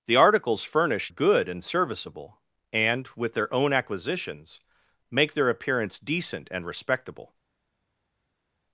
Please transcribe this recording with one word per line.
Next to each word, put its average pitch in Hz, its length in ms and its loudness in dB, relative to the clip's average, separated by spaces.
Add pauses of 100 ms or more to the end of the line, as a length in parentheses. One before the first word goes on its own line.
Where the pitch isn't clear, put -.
The 117 80 4
articles 147 480 6
furnished 147 500 0
good 143 420 2
and 90 140 -8
serviceable; 104 760 -6 (320)
and, 117 360 0 (100)
with 117 160 -2
their 107 200 -2
own 139 200 2
acquisitions, 101 880 -4 (500)
make 147 220 2
their 139 160 2
appearance 117 500 -2
decent 139 520 -6
and 90 140 -6
respectable. - 680 -6 (1400)